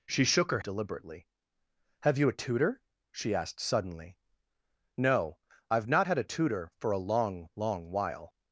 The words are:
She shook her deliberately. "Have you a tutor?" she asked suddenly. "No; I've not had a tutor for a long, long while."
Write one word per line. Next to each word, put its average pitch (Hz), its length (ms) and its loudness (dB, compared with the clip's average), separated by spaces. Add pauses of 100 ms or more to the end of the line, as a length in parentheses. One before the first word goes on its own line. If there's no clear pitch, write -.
She - 160 0
shook 175 260 4
her 113 120 -2
deliberately. 95 680 -8 (760)
"Have 147 140 4
you 143 120 6
a 110 40 -4
tutor?" 143 480 0 (300)
she 107 220 -4
asked 87 260 -4
suddenly. 87 580 -4 (800)
"No; 123 420 2 (320)
I've 113 180 2
not 175 200 4
had 175 140 2
a 110 40 -2
tutor 107 560 -2
for 110 120 0
a 98 60 2
long, 95 580 0
long 98 340 -4
while." 85 440 -4 (180)